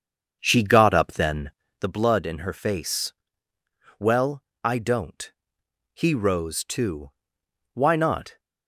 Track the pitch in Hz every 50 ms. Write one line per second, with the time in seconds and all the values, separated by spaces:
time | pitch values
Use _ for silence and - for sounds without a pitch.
0 | _ _ _ _ _ _ _ _ - - - 123 104 95 123 113 110 104 92 85
1 | 76 - - - 85 76 76 76 73 71 _ _ _ _ _ _ - 95 - 104
2 | 110 117 113 101 80 85 80 76 85 98 85 - - 110 101 85 69 - - -
3 | - - _ _ _ _ _ _ _ _ _ _ _ _ _ _ _ - _ _
4 | 101 110 117 123 131 143 147 139 _ _ _ _ - 117 123 123 104 117 120 117
5 | 87 69 _ _ - - _ _ _ _ _ _ _ _ _ _ _ _ _ -
6 | - 170 156 120 98 101 92 87 82 80 78 - - - - - 123 101 80 73
7 | 71 67 _ _ _ _ _ _ _ _ _ _ _ _ _ 117 131 156 165 160
8 | 160 156 101 - - - - _ _ _ _ _ _